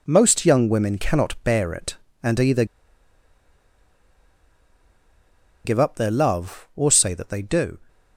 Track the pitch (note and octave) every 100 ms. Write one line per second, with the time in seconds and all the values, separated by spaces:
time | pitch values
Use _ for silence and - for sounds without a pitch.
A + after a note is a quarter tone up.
0 | - E3 A#3 - F3 C3 A2+ A2 G#2 G2+
1 | - D3+ G#2 - - A2+ F2 E2+ - -
2 | _ _ A#2+ A#2 C3 B2 A2+ _ _ _
3 | _ _ _ _ _ _ _ _ _ _
4 | _ _ _ _ _ _ _ _ _ _
5 | _ _ _ _ _ _ - A2 D3+ -
6 | G#2+ A#2 D3 F2 F2 - - - C#3+ -
7 | G2 F2+ - G2+ G2 E3+ G#2+ E2 - _
8 | _